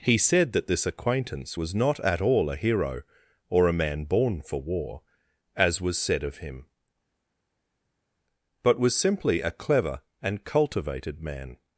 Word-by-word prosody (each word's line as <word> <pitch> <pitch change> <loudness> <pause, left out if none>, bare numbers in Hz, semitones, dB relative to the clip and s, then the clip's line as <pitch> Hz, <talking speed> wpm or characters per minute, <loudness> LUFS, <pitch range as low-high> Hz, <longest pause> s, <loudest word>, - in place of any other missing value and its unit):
He 120 -2 +5
said 175 - +5
that - - +1
this - - 0
acquaintance 120 - -3
was 85 +3 -5
not 140 +7 +2
at 95 -2 +1
all 75 - +3
a 70 - -5
hero 75 - -1 0.5
or 90 0 +5
a 85 0 +1
man 75 -1 -2
born 105 - +1
for - - -6
war, 85 +5 -6 0.6
as 85 +2 +3
was 90 -1 -1
said - - 0
of 70 - -7
him, 65 0 -12 1.9
but 120 0 +4
was 125 -1 +3
simply 190 - +2
a - - -2
clever - - 0 0.2
and 100 +1 -4
cultivated 145 - -2
man. 65 -5 -10
90 Hz, 155 wpm, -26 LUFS, 75-120 Hz, 1.9 s, He